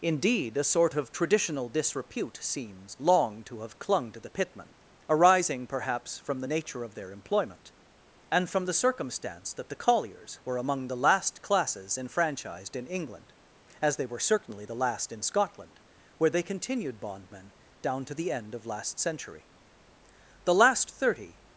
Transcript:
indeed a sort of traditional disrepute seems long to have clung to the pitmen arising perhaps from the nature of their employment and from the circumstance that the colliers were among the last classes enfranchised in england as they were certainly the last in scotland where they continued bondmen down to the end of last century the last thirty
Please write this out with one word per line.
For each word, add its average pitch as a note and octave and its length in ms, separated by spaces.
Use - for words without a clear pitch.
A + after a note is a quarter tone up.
indeed D#3+ 560
a C#3+ 60
sort E3+ 320
of C#3+ 160
traditional D#3+ 580
disrepute C#3 720
seems G2+ 560
long C3 460
to A2 180
have A2+ 180
clung C#3+ 340
to A#2 60
the A2 120
pitmen - 440
arising D#3 600
perhaps B2+ 500
from C3 220
the C3 80
nature C3+ 400
of G#2+ 100
their G2 160
employment G#2+ 640
and F3+ 180
from F#3 160
the F3+ 80
circumstance C3 840
that - 140
the C#3 60
colliers G2+ 720
were B2+ 120
among C3 300
the B2 100
last D#3+ 440
classes C#3 560
enfranchised B2+ 800
in B2+ 100
england D#3 460
as D3+ 160
they C3+ 100
were A2+ 140
certainly A2 440
the A2+ 120
last A#2+ 360
in A2 120
scotland - 560
where D#3+ 120
they F3 140
continued F#3 560
bondmen G2 520
down C3 240
to D3 80
the E3 180
end A2 220
of A2 120
last G#2+ 340
century A2 480
the F3 100
last A#3 380
thirty A#2+ 480